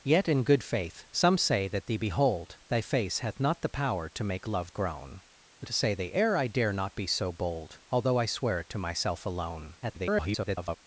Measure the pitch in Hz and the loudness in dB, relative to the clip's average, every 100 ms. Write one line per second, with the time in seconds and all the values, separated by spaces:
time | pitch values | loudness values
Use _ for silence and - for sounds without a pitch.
0 | 135 165 190 139 123 143 - 110 85 - | 4 2 4 2 6 4 4 -2 -2 -8
1 | - - 180 185 - 110 98 101 - 107 | -8 2 4 4 4 2 2 -2 -2 -2
2 | 107 90 139 90 87 - - 117 - 135 | 0 4 2 2 -6 -16 -2 -2 0 0
3 | 98 - 117 - 139 170 139 - 139 92 | 0 -2 -4 0 0 0 -2 -2 -2 -2
4 | 80 - 104 92 113 101 87 - 95 73 | -4 -4 -2 -2 -2 -2 -2 -2 -2 -2
5 | 67 92 - - - - - - 117 95 | -10 -14 -18 -20 -20 -16 -4 0 0 0
6 | 90 180 226 180 127 123 110 98 95 - | -2 0 2 2 0 2 2 0 -2 -4
7 | 95 - 92 85 87 82 78 - - 127 | -4 -2 -2 -2 -4 -4 -8 -16 -2 0
8 | 123 123 117 - 123 90 - 104 85 85 | 2 2 0 -2 0 0 -2 -4 -4 -2
9 | 104 87 101 90 82 80 76 - 117 - | -2 -2 -2 -4 -4 -6 -10 -8 -8 -4
10 | 92 104 82 104 98 98 87 82 | 0 0 0 -2 -2 -2 -4 -6